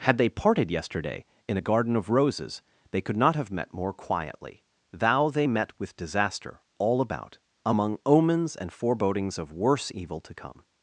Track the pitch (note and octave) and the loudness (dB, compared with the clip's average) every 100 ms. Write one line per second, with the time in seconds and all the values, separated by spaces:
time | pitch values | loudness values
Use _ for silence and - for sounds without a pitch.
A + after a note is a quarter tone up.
0 | - B2 A#2 - G#3 G#3 F#2 E2 - F2+ | 2 4 2 2 2 2 0 -2 -4 -6
1 | D2 G1+ - _ - G2 E2+ A2 A#2 A#2 | -6 -8 -12 _ -4 -4 2 2 2 0
2 | G2+ B2 C#3+ - B1+ - _ _ _ F#2+ | 2 2 2 -2 -10 -12 _ _ _ -4
3 | - G#2+ C#3 D#3 A#2 F#2 - F2+ F#2 - | -2 2 2 2 -4 -6 -6 -4 -6 -6
4 | - F2+ D2+ - B1+ - _ _ _ F2+ | -4 -4 -4 -10 -16 -16 _ _ _ 0
5 | A2+ C3 D3+ C#3+ D3 A2 G#2 _ G2 - | 2 4 2 0 0 0 -2 _ -10 -8
6 | E2 G2 G2+ - - - _ _ G#2 B2+ | -4 0 0 -2 -14 -16 _ _ 0 0
7 | B2 C#2 G1+ - _ _ A2+ G#2+ G#2 G#2+ | 0 -4 -10 -20 _ _ 0 2 0 -2
8 | C3+ D3+ E3 E3+ E3 - F#2 - A#2+ A#2+ | 4 6 6 2 -2 -6 -10 -4 -2 2
9 | G2+ G2 G2 F2 D2+ D#2 A2+ C#3 - G2+ | 2 0 -2 -4 -8 -2 2 2 -2 -10
10 | E2 D#2+ - - - - _ _ | -8 -10 -10 -16 -16 -16 _ _